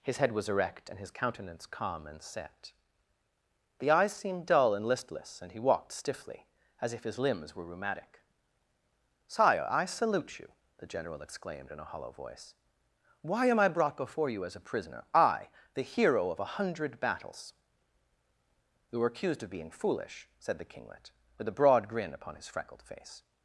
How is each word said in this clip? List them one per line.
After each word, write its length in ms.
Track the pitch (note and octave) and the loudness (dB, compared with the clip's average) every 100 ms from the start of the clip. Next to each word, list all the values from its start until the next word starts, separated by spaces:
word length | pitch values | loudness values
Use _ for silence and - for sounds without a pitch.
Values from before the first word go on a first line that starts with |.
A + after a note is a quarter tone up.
His 160 | - C3 | -4 2
head 140 | C3+ | 2
was 180 | G#2+ G2+ | 2 2
erect 400 | G2 F2+ - - | 2 2 -2 -16
and 100 | F2+ | -12
his 140 | G2 | -12
countenance 540 | - B2 - F#2+ E2 - | -2 -2 -2 -12 -14 -16
calm 420 | - G#2 E2 D2+ | -6 -4 -4 -10
and 140 | D2+ | -14
set. 500 | - G#2+ D2+ _ - _ _ _ _ _ _ _ _ _ _ _ | -12 -10 -12 _ -20 _ _ _ _ _ _ _ _ _ _ _
The 100 | C3+ | 4
eyes 240 | D#3+ G3+ | 6 4
seemed 320 | - G3+ F3+ E3 | 0 -6 -6 4
dull 280 | D#3+ B2 | 6 6
and 120 | G2+ A2 | 4 0
listless, 560 | B2+ - D#2 - - | -2 -2 -12 -12 -14
and 100 | F2+ | -12
he 80 | A2 | 0
walked 320 | B2+ G2+ - | 4 4 2
stiffly, 560 | - - - - - _ _ _ _ | -6 -6 -6 -10 -16 _ _ _ _
as 120 | A#2+ | -6
if 100 | A2+ | -4
his 140 | A2+ G#2+ | -6 -2
limbs 360 | C3+ G2 D2+ - | 0 0 -6 -12
were 100 | E2+ | -12
rheumatic. 560 | F2 G2+ F#2+ - _ _ _ _ _ _ _ _ _ _ _ _ | -6 -6 -6 -10 _ _ _ _ _ _ _ _ _ _ _ _
"Sire, 400 | - G3+ F#2 C#2 | 4 6 6 2
I 160 | C3+ F3+ | 0 -2
salute 540 | - A3+ G3 - - | -2 0 0 -2 -14
you!" 120 | G1+ _ _ _ | -18 _ _ _
the 80 | - | -10
General 360 | F2+ E2 D2+ | -8 -8 -10
exclaimed, 500 | D2 - F2 C#2+ C2+ | -12 -12 -12 -12 -12
in 80 | D2+ | -14
a 40 | |
hollow 280 | D2+ D#2 B1 | -12 -10 -12
voice. 440 | - B1+ A#1+ - _ _ _ _ _ _ _ | -12 -14 -14 -20 _ _ _ _ _ _ _
"Why 240 | D3+ A3 B3+ | -6 2 4
am 140 | A3+ | 6
I 80 | G3 | 4
brought 280 | E3 D3+ - | 6 2 2
before 340 | B2+ - D3 | -6 -2 0
you 140 | G#2 | 0
as 120 | F2 F2+ | -6 -8
a 40 | |
prisoner 440 | - A#2 E2+ A#1 - | -4 -4 -4 -12 2
I, 340 | D#3+ C#3+ E2+ - - _ | 6 6 4 -8 -20 _
the 80 | - | -8
hero 480 | B2+ - G#3 A#2 F2+ | -4 4 4 4 0
of 100 | D#2+ | -2
a 40 | |
hundred 560 | G2 - F#3+ D#3+ D3+ - | -6 -2 -4 -2 -6 -2
battles?" 540 | A#2+ E2+ - - - _ _ _ _ _ _ _ _ _ _ _ _ _ _ | -2 -2 -8 -16 -18 _ _ _ _ _ _ _ _ _ _ _ _ _ _
"You 100 | A#2 | 0
were 80 | A#2 | 0
accused 340 | A#2 F#3+ D3 | 0 -4 -2
of 80 | G#2 | -6
being 200 | F2+ D#2+ | -10 -12
foolish," 580 | - G#3 B2+ - - - _ | -4 -2 -2 -6 -14 -20 _
said 180 | - F2 | -6 -6
the 80 | E2+ | -8
kinglet, 460 | - A1 G1+ - _ _ _ | -16 -18 -20 -20 _ _ _
with 100 | G#2+ | -8
a 40 | |
broad 360 | G2 C#3+ B2 G2+ | 6 8 8 4
grin 260 | A2+ F2+ | -6 -6
upon 220 | C#2 - D#2 | -10 -14 -14
his 120 | - | -10
freckled 340 | - - - | -10 -10 -16
face. 420 | - - - - _ _ | -18 -18 -18 -20 _ _